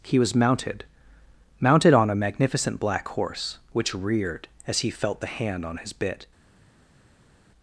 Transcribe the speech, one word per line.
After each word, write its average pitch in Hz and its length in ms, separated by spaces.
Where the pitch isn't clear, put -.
He - 160
was 117 160
mounted 123 480
mounted 156 340
on 110 160
a 101 60
magnificent 104 640
black 101 300
horse, - 500
which 113 220
reared 98 540
as - 140
he 117 100
felt 104 320
the - 80
hand 92 380
on 80 100
his - 160
bit. - 340